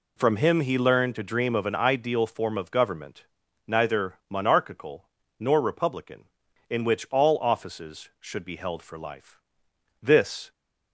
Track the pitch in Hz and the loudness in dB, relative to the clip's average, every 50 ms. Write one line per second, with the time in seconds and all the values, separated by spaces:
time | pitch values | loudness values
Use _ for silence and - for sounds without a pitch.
0 | _ _ _ _ - 117 110 101 135 165 170 165 143 127 131 127 123 127 127 127 | _ _ _ _ 2 2 2 4 2 2 4 2 0 0 0 2 4 4 4 4
1 | 127 123 117 - 107 92 110 120 123 123 117 107 92 101 101 82 113 131 139 123 | 2 0 -4 -8 -8 -4 -2 -2 0 0 0 0 0 0 -2 0 2 2 0 0
2 | 113 120 120 117 113 - _ - 113 110 110 101 92 - - 123 123 101 90 78 | -2 -2 0 0 0 -2 _ -4 -4 -2 -2 -4 -6 -2 2 2 2 2 0 -10
3 | 73 67 - - _ _ _ _ _ _ _ _ _ - 110 113 117 110 113 107 | -10 -16 -16 -20 _ _ _ _ _ _ _ _ _ -2 0 0 2 2 0 -2
4 | 98 92 - _ _ _ 98 98 98 110 143 175 - - 90 - - 78 71 76 | -2 -4 -8 _ _ _ -6 -2 2 2 2 2 2 -2 -18 -14 -14 -14 -14 -14
5 | _ _ _ _ _ _ _ _ 110 127 147 156 127 104 - - 170 170 123 85 | _ _ _ _ _ _ _ _ 0 2 2 2 2 -2 -2 -2 -4 -4 -4 -8
6 | - - - 50 _ _ _ _ _ _ _ _ _ _ 120 117 117 117 113 - | -14 -14 -20 -20 _ _ _ _ _ _ _ _ _ _ -4 -2 0 0 0 0
7 | - _ - 135 143 156 156 - 120 120 113 - - 95 - - 85 78 80 - | -2 _ 2 4 4 4 4 2 2 0 0 0 -4 -14 -14 -12 -14 -14 -14 -16
8 | - - _ _ - - - 104 87 92 85 - 92 92 85 78 - - 82 78 | -20 -20 _ _ -16 -10 -10 -10 -8 -8 -12 -8 -6 -6 -6 -6 -10 -16 -14 -12
9 | 80 76 71 67 _ - _ _ _ _ _ _ _ _ _ _ _ _ _ _ | -12 -12 -12 -14 _ -20 _ _ _ _ _ _ _ _ _ _ _ _ _ _
10 | - 113 156 135 104 - - - - - _ _ _ _ _ _ _ _ | 4 6 6 6 6 2 -6 -14 -14 -18 _ _ _ _ _ _ _ _